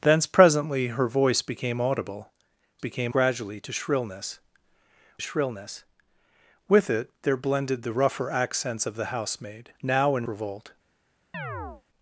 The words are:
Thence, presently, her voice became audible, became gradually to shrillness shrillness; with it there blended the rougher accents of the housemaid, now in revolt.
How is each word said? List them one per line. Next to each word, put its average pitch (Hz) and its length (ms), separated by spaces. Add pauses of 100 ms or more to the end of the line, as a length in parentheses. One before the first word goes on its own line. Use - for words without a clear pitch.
Thence, 156 260
presently, 147 600
her 120 200
voice 127 340
became 120 380
audible, 120 520 (440)
became 120 380
gradually 117 520
to - 120
shrillness 113 680 (800)
shrillness; 120 640 (840)
with 202 200
it 120 220 (120)
there 135 140
blended 135 460
the 117 100
rougher 131 380
accents 123 560
of 104 100
the 110 100
housemaid, 110 680 (100)
now 135 340
in 117 100
revolt. 104 460 (1300)